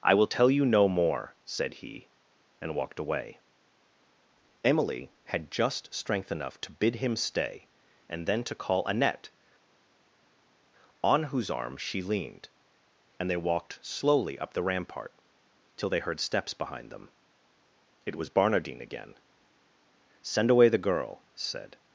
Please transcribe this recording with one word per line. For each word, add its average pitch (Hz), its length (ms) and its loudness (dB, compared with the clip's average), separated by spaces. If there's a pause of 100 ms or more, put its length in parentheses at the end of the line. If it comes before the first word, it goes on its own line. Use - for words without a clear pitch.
"I 92 100 6
will 101 140 6
tell 123 220 4
you 143 160 4
no 107 220 6
more," 85 480 0 (100)
said - 300 -6
he, 55 340 -16 (500)
and 80 160 -8
walked 67 220 -6
away. 71 420 -6 (1200)
Emily 104 480 0 (140)
had 80 260 -6
just - 420 -4
strength - 380 -4
enough 71 300 -8
to - 100 -12
bid 113 240 0
him 117 200 -2
stay, 67 520 -6 (420)
and 82 180 -6
then 110 180 0
to - 100 -8
call 92 320 -2
Annette, 113 420 -2 (1700)
on 139 220 4
whose 131 260 -2
arm 64 280 -4
she - 240 -6
leaned, 87 480 -4 (720)
and 92 100 0
they 87 60 0
walked 85 480 -2
slowly 117 540 0
up - 160 -8
the 92 100 -2
rampart, - 560 -4 (560)
till 98 140 -2
they 87 100 2
heard 82 200 -4
steps - 340 -4
behind 62 380 -10
them. 50 200 -16 (960)
It - 100 -6
was 80 140 -6
Barnardine 87 520 2
again. 53 340 -14 (1080)
"Send 113 280 0
away 120 180 10
the 110 100 6
girl," 82 440 -2 (120)
said - 440 -12 (160)